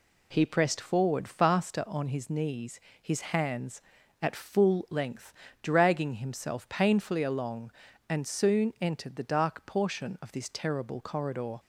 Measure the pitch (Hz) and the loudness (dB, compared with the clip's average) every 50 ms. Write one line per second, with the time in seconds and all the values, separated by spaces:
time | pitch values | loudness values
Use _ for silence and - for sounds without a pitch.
0 | _ _ _ _ _ _ - 156 156 - - 170 156 143 - - - - - 180 | _ _ _ _ _ _ 2 2 2 4 4 2 2 2 0 -6 -4 0 2 2
1 | 185 180 151 135 131 - - - 175 160 180 180 165 - - 160 - - 151 147 | 2 2 0 -2 -4 -8 2 4 6 6 6 4 0 -2 -4 -6 -6 -4 -4 -4
2 | 143 135 135 143 123 - 156 151 156 151 135 120 117 123 - - _ - - _ | -4 -2 -4 -4 -4 -4 -2 -2 -2 -2 -4 -6 -8 -10 -12 -18 _ -20 -20 _
3 | _ - 160 - - - - 165 156 139 127 120 127 131 - - _ _ _ _ | _ -4 -2 -2 -2 -2 0 0 0 0 -2 -4 -6 -8 -10 -14 _ _ _ _
4 | _ _ _ _ - 151 - - - - - 202 202 190 190 180 - _ 151 151 | _ _ _ _ -4 -4 -4 -6 -16 0 4 6 6 6 6 2 -2 _ -4 -4
5 | 139 123 120 - - - _ - - - - _ - 156 151 165 170 185 180 151 | -4 -4 -6 -12 -18 -20 _ -20 -20 -20 -20 _ -4 2 6 6 6 6 4 2
6 | 156 147 127 104 131 135 123 - - 143 - 123 - _ - - 190 208 214 208 | -2 -4 -4 -6 -6 -8 -8 -8 -6 -6 -6 -6 -8 _ 0 2 4 4 4 2
7 | - - 180 165 147 135 135 135 123 117 117 113 113 117 _ - - - _ _ | 2 0 -2 -2 0 0 -2 -2 -4 -4 -6 -8 -10 -14 _ -20 -20 -20 _ _
8 | _ - 165 156 139 - - - - 196 202 214 214 226 - _ 180 175 160 - | _ -4 -4 -4 -2 -4 -2 2 2 4 4 4 2 0 -2 _ -2 -2 -2 -4
9 | - 131 131 143 127 - 151 151 160 160 - - _ - - 196 202 190 - - | -8 -12 -10 -10 -4 0 2 2 2 2 -2 -8 _ -4 -2 0 0 0 -2 -6
10 | 139 156 190 - - 117 - 135 123 - - - - 160 147 139 123 117 139 127 | -8 -8 -8 -10 -12 -10 -10 -10 -10 -8 -10 -6 -4 -2 -2 -4 -4 -6 -10 -10
11 | - - - 151 143 143 123 127 123 117 113 117 _ | -8 -6 -6 -4 -4 -4 -4 -6 -6 -8 -8 -10 _